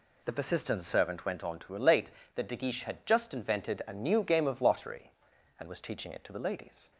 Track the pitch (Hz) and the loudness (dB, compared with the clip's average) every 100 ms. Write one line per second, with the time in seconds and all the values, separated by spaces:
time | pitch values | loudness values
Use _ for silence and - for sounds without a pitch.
0 | _ _ - 120 135 170 - 104 85 107 | _ _ -4 -2 0 0 2 0 2 4
1 | 85 87 98 90 92 82 - 98 139 139 | 4 0 -4 -4 -4 -6 -8 2 6 6
2 | 104 - - - 101 123 131 120 - 92 | 2 -18 -10 -6 -4 -2 -2 -2 -6 -8
3 | - 226 - 127 104 104 107 101 - 101 | 2 2 2 -6 0 0 0 -4 -4 -4
4 | 127 220 185 160 147 120 123 - - 53 | 2 2 4 2 2 4 4 4 -4 -12
5 | - _ _ _ _ _ 82 87 - 107 | -14 _ _ _ _ _ -10 -10 -8 -8
6 | 87 - - 101 156 214 - - - | -8 -10 -10 -4 -4 -6 -12 -18 -20